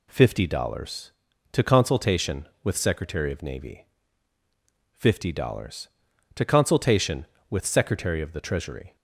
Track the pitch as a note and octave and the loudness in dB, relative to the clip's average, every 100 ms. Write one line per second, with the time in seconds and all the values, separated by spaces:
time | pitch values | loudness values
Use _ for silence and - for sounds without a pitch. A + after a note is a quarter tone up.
0 | _ - B2+ - F2 D#2 A#1+ A1 - - | _ 4 4 4 -2 -2 -4 -6 -12 -14
1 | - _ _ _ _ - - C3 B2 C3 | -18 _ _ _ _ -2 4 4 6 2
2 | - F#2 - C#2 - _ G2+ - G#2 F2 | 2 0 -2 -6 -10 _ -4 0 0 -2
3 | F2+ E2 D2 C#2 D2 C2 C2 G1+ _ _ | -4 -4 -4 -4 -8 -8 -12 -16 _ _
4 | _ _ _ _ _ _ _ _ _ _ | _ _ _ _ _ _ _ _ _ _
5 | A#2+ G2+ F2+ C#2+ A#1+ G#1 A1 - - _ | 2 2 -4 -4 -6 -8 -12 -16 -18 _
6 | _ _ _ - C3 D3 C#3+ D#3 - G2+ | _ _ _ -6 2 4 4 2 4 2
7 | - C#2+ - _ _ G2 - - - A2 | 2 -6 -8 _ _ -4 0 0 2 -2
8 | F#2 D#2+ D#2 D#2+ - F2+ - A1+ - _ | -2 -4 -4 -8 -4 -4 -4 -14 -16 _